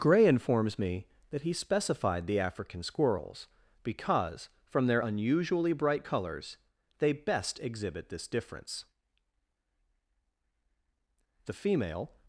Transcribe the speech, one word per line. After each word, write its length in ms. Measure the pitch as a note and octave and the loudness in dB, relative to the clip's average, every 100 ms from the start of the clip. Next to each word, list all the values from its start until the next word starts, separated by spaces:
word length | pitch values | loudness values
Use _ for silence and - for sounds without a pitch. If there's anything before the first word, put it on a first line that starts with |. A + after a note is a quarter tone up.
Gray 240 | D3+ G3 | 6 8
informs 540 | G#3 B2+ - A#2 G#2+ - | 8 6 4 2 2 0
me 260 | F#2+ F#2 - - - | -2 -2 -8 -20 -10
that 120 | D3+ | -6
he 100 | D#3+ | -4
specified 720 | F3 - G3+ - D3 G2+ F2 | -4 0 0 0 0 0 0
the 140 | F2 G2+ | 0 0
African 440 | F#2 - G2 F2+ | 0 -4 -10 -10
squirrels, 640 | E2+ - C#3 F#2 - - - _ _ _ | -8 0 2 2 -4 -16 -20 _ _ _
because, 640 | A#2+ G#2+ - D#3 E2+ - - _ | -8 -6 0 0 0 -6 -18 _
from 240 | _ C#3+ B2+ | _ 0 2
their 140 | A#2+ | 2
unusually 720 | A2+ G#2 A2 D#3 E3+ F3 E3+ | 0 -2 0 0 0 0 0
bright 320 | D#3 D3 D3 | 0 0 0
colours, 540 | - C3 F2+ D2 - - _ _ _ _ | -2 -4 -2 -8 -12 -18 _ _ _ _
they 140 | D3+ | 0
best 480 | D3 - C#3 - - | 0 -2 -2 -2 -6
exhibit 480 | C3 A2+ G2+ E2 - | -8 -4 -6 -6 -10
this 180 | E2+ - | -10 -4
difference. 600 | A#2 - - - - - _ _ _ _ _ _ _ _ _ _ _ _ _ _ _ _ _ _ _ _ _ _ _ _ _ | -6 -4 -14 -12 -14 -14 _ _ _ _ _ _ _ _ _ _ _ _ _ _ _ _ _ _ _ _ _ _ _ _ _
The 80 | - | -12
female 600 | - G3+ F3+ F2+ E2 C3+ - | -4 0 0 0 -4 -8 -12